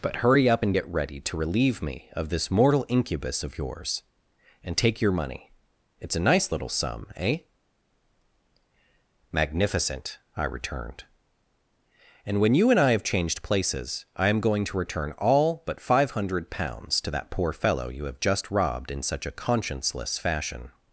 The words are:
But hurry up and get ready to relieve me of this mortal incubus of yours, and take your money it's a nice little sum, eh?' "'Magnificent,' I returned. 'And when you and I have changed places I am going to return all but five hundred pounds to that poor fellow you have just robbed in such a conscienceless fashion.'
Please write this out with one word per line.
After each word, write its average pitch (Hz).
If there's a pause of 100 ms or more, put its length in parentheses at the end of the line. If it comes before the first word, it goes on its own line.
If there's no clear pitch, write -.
But -
hurry 127
up 117
and 98
get 92
ready 71
to -
relieve 107
me 69
of 80
this 82
mortal 131
incubus 87
of 71
yours, - (640)
and 85
take 117
your 104
money 73 (460)
it's -
a 85
nice 151
little 64
sum, 57 (100)
eh?' 120 (1900)
"'Magnificent,' 78 (180)
I 78
returned. 62 (1200)
'And 101
when 113
you 226
and 220
I 135
have 110
changed 87
places 90 (120)
I 95
am 107
going 104
to 98
return 78
all 147
but 80
five 135
hundred 92
pounds -
to 80
that 71
poor 85
fellow 67
you 69
have 67
just -
robbed 67
in 69
such -
a 69
conscienceless -
fashion.' 69 (180)